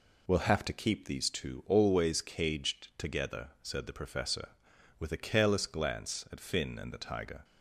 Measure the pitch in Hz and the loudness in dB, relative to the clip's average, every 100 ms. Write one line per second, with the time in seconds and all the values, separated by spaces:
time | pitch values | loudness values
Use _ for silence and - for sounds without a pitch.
0 | _ _ - 90 - 101 - - 113 101 | _ _ 2 4 6 2 2 -2 0 0
1 | - 67 - - 69 64 - 101 104 92 | -2 -4 -2 -4 -8 -10 4 6 8 6
2 | 82 78 - - 80 78 69 - - - | 4 0 -4 -2 0 0 -4 -6 -14 -10
3 | - 76 69 - 62 _ - 71 64 - | -4 -2 -4 -6 -10 _ -8 -8 -8 -10
4 | 71 65 64 - - _ _ _ - _ | -6 -6 -4 -4 -6 _ _ _ -20 _
5 | - 80 - 110 107 101 - 80 76 57 | -6 -6 0 4 6 4 0 -2 -2 -2
6 | 50 - - - - 92 67 55 58 - | -6 -10 -10 -14 -2 -2 -2 -6 -10 -10
7 | - 57 55 - - _ | -8 -8 -8 -12 -16 _